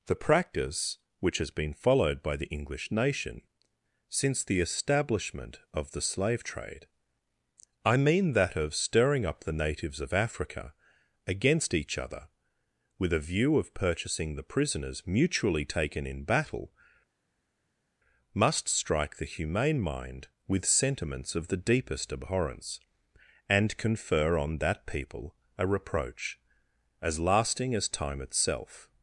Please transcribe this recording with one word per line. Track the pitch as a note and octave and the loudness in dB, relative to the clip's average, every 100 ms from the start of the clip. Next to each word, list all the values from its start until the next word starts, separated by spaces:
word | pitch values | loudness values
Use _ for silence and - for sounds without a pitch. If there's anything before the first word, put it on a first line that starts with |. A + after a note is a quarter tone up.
| - | -2
The | |
practice | - - D#3+ F3 E2+ C2 D#2+ - - _ _ | -2 4 4 4 -2 -2 -4 -6 -8 _ _
which | F#2 - | 0 0
has | D2+ | -4
been | - D2+ | -2 -4
followed | D2 B2 C3+ E2 C#2 | 0 2 4 4 0
by | - | -4
the | C#2+ C#2+ | -4 -4
English | D2 C2+ C#2 - | -6 -6 -8 -2
nation, | G#2 C3+ C#3 - - _ _ _ _ _ _ _ | 0 0 -2 -8 -10 _ _ _ _ _ _ _
since | - C3+ C3 | -2 0 -2
the | - F#2 | 0 2
establishment | E2+ - - C#3+ D3 G#2 - C#2+ B1+ - _ | 2 -2 0 0 2 -2 -2 -10 -12 -16 _
of | E2 C#2+ | -6 -4
the | C#2+ | -4
slave | - - G2+ A#2+ | -4 0 0 0
trade | - - - - - _ _ _ _ _ _ - _ _ | -4 -10 -10 -14 -18 _ _ _ _ _ _ -20 _ _
I | A2 B2+ | 4 6
mean | C#3+ F3 F#3 | 6 6 4
that | A2 F2+ | 4 4
of | D#2+ D#2 | 2 -2
stirring | - - A2+ C3 C#3+ | -2 2 4 6 4
up | F2+ - | 0 -2
the | - | -4
natives | D#2 D#2 D2+ D#2 C#2+ | 0 0 0 -6 -6
of | C#2 | -2
Africa, | F#2 A2+ - - - - _ _ _ _ _ - | 0 0 -4 -6 -6 -12 _ _ _ _ _ -6
against | G2 C3 D#3+ - | 0 2 2 2
each | E2+ C#2+ - | -2 -2 -6
other, | B1+ - - _ _ _ _ _ _ _ | -6 -12 -16 _ _ _ _ _ _ _
with | F2+ | 0
a | E2 D2 | 0 0
view | F#2 C3 C#3+ | 0 2 2
of | E2+ | 0
purchasing | - F#2 E2 - - D#2 | -2 0 0 -4 -4 -4
the | D2 - | -6 -4
prisoners | - D3 - C2+ C2 | -2 0 -2 -6 -8
mutually | - G2+ F3 - G#2+ D#2 | 0 2 4 2 2 0
taken | C#2+ - D#2 - | 0 0 0 -2
in | C#2 C#2 | -6 -6
battle, | C#2+ B2+ D3+ - - _ - _ _ _ _ _ _ _ _ _ _ _ _ _ _ | 0 -2 0 -8 -10 _ -20 _ _ _ _ _ _ _ _ _ _ _ _ _ _
must | F#2+ A#2 D#3+ - | 2 4 2 -2
strike | - - D#2+ D2 - | -4 0 0 0 -4
the | |
humane | D#2 - D#2 F#2+ D3 - | -8 -4 -2 0 0 0
mind | D#2+ C2 B1+ C2 - _ - | -2 -4 -8 -12 -16 _ 0
with | F#2+ | 0
sentiments | - - C3+ - D#2 C2 C2 | 4 2 2 -2 -4 -6 -4
of | E2+ D#2+ | -6 -2
the | F#2 | -2
deepest | G#2+ B2+ - C2 - | 2 2 0 -8 -6
abhorrence, | C2+ - F#2+ D2+ A1 - - _ _ _ _ - _ - | -8 -4 -2 -2 -4 -12 -14 _ _ _ _ -20 _ 2
and | G2+ G#2+ - | 4 4 0
confer | A2+ A2+ - D#2+ D#2 E2+ | -2 -2 2 2 4 2
on | D2 D#2 | 0 0
that | D2+ G#2 | 0 -2
people | - D2 B1+ A#1+ A1+ _ _ - | -4 -6 -6 -10 -12 _ _ -4
a | F#2+ | 0
reproach, | G2 - E2 B1 - - - _ _ _ _ _ _ | 0 0 -4 -4 -6 -10 -10 _ _ _ _ _ _
as | E2 D#2 | -4 0
lasting | E2+ G2+ A#2 - C3 | 4 4 4 -2 -2
as | A2 - | 0 -2
time | - C#2+ C#2 | -4 -4 -4
itself. | C2+ - - C2 - - - _ | -4 0 0 -2 -6 -18 -20 _